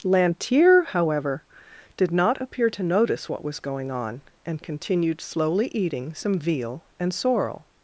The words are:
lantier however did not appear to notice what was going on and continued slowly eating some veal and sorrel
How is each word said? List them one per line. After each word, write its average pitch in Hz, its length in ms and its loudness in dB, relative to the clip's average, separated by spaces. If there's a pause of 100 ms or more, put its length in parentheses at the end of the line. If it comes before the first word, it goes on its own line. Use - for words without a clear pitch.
lantier 247 840 4
however 151 560 0 (540)
did 180 140 2
not 180 300 2
appear 247 300 0
to 208 120 -6
notice 180 460 0
what - 160 -6
was 147 160 -6
going 135 320 -6
on 123 300 -6 (240)
and 160 160 -6
continued 165 600 -2
slowly 165 520 -2
eating 160 400 -4
some 196 260 -2
veal 139 460 -4 (140)
and 180 140 -2
sorrel 202 520 -2 (180)